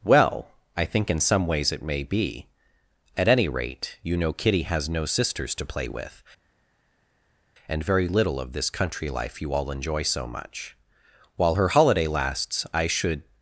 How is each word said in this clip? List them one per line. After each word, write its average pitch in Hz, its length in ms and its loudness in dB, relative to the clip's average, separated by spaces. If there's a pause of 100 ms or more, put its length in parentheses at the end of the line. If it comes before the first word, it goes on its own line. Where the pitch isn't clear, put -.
"Well, 120 520 4 (200)
I 85 100 0
think 107 260 0
in 80 80 2
some 92 260 2
ways 78 260 0
it 73 120 -8
may 73 180 -2
be. 87 460 -4 (680)
At 92 120 2
any 117 200 4
rate 64 540 -6
you 85 160 -2
know 82 160 0
Kitty 98 300 2
has 78 260 -2
no 82 160 -2
sisters - 500 -4
to 73 100 -6
play 67 220 -6
with, 57 360 -10 (1400)
and 78 160 -2
very 95 240 2
little 87 320 2
of 64 140 -8
this 71 160 -4
country 82 400 -4
life 62 320 -6
you 73 100 -4
all 71 180 -2
enjoy 73 320 -4
so 67 240 -4
much. - 520 -12 (580)
While 85 200 4
her 92 160 4
holiday 131 360 6
lasts 69 680 -4
I 82 140 0
should 82 380 -2 (180)